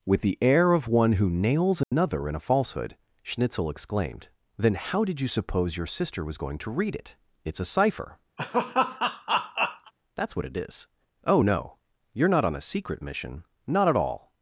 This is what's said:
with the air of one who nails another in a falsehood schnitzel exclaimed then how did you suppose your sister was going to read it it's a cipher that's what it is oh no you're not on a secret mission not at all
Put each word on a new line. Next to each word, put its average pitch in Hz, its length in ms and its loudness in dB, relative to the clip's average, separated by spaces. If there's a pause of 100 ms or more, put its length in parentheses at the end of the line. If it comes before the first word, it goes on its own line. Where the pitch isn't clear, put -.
with 98 180 2
the 98 200 0
air 160 320 6
of 147 140 0
one 113 260 4
who 98 160 4
nails 139 500 2
another 131 480 0
in 73 60 -2
a 78 60 -4
falsehood 123 580 -2 (240)
schnitzel 117 480 -2
exclaimed 80 600 -4 (280)
then 110 160 4
how 190 300 -2
did 175 180 -2
you 135 60 0
suppose 90 500 0
your 85 80 -4
sister 82 400 -6
was 78 140 -6
going 73 200 -4
to 110 120 -8
read 190 240 -2
it - 220 -14 (280)
it's - 140 -6
a 90 100 0
cipher - 480 0 (2000)
that's - 220 -6
what - 80 -2
it - 140 -6
is - 300 -8 (400)
oh 143 160 6
no 95 340 2 (380)
you're 175 200 2
not 143 120 4
on 78 100 0
a 69 60 -6
secret - 400 -4
mission 73 420 -10 (220)
not 185 220 2
at 139 100 4
all 64 340 -4 (100)